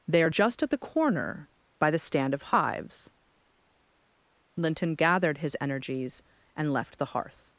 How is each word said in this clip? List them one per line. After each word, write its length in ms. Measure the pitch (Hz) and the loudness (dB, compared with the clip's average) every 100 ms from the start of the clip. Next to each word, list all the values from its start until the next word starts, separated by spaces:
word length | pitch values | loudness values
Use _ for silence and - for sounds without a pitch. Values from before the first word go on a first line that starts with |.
| - | 2
they 160 | 165 | 4
are 80 | 160 | 4
just 360 | 160 220 - | 4 2 2
at 80 | 294 | -2
the 80 | 277 | -2
corner, 720 | - 320 311 165 80 - 147 _ _ _ | -2 0 2 0 -4 -10 -16 _ _ _
by 120 | 151 | 2
the 80 | 160 | 2
stand 340 | - 151 135 | 0 0 0
of 100 | 143 | -2
hives." 680 | - 226 135 - - - - _ _ _ _ _ _ _ _ _ _ _ _ _ _ - | 2 2 2 -4 -10 -18 -20 _ _ _ _ _ _ _ _ _ _ _ _ _ _ -4
Linton 380 | 165 160 170 | -2 0 -2
gathered 440 | 156 165 180 175 147 | 2 4 4 2 0
his 180 | 156 - | -4 -4
energies, 640 | 139 135 127 131 127 - _ _ _ | -4 -6 -6 -6 -6 -10 _ _ _
and 160 | - 151 | -4 0
left 260 | 131 - - | 0 -2 -6
the 100 | 139 | -4
hearth. 440 | - - - _ | -4 -6 -12 _